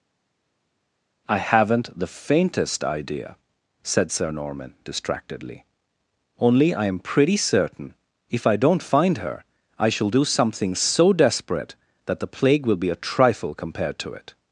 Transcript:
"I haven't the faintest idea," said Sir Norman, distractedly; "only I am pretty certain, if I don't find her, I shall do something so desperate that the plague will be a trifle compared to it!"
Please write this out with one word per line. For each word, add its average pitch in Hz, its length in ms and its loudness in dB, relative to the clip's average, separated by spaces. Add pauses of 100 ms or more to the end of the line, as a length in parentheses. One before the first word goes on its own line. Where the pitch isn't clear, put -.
(1300)
"I 104 100 0
haven't 113 600 0
the 90 80 -2
faintest 147 800 -2
idea," 71 520 -6 (480)
said 92 280 0
Sir 80 220 -4
Norman, 71 540 -10
distractedly; - 840 -10 (720)
"only 131 380 4
I 107 100 -2
am 92 140 -2
pretty 156 360 2
certain, 85 600 -2 (340)
if - 160 -4
I 110 100 4
don't 151 280 2
find 156 340 2
her, 73 260 -8 (360)
I 110 100 2
shall 104 220 0
do 135 120 4
something 107 520 -2
so - 360 2
desperate 110 600 0 (320)
that 92 140 -4
the 95 80 -8
plague 135 400 2
will 107 80 4
be 87 140 -2
a - 140 -6
trifle 107 520 2
compared 82 420 -6
to - 160 -12
it!" - 220 -20 (160)